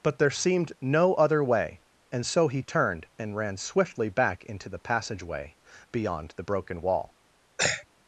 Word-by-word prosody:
But 155 - +1
there 145 -2 +5
seemed 180 +3 +1
no 155 +8 +5
other 155 -2 +5
way, 125 -3 +1 0.3
and 120 -2 -3
so 165 +4 +4
he 135 -3 -3
turned 130 - 0
and 105 -2 -7
ran 105 -2 -3
swiftly 170 - 0
back 95 -3 +1
into 105 -5 -12
the - - -11
passageway - - -4 0.3
beyond 90 -10 -4
the 95 - -8
broken 95 -2 -4
wall. 95 +2 -1
120 Hz, 155 wpm, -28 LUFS, 95-155 Hz, 0.3 s, there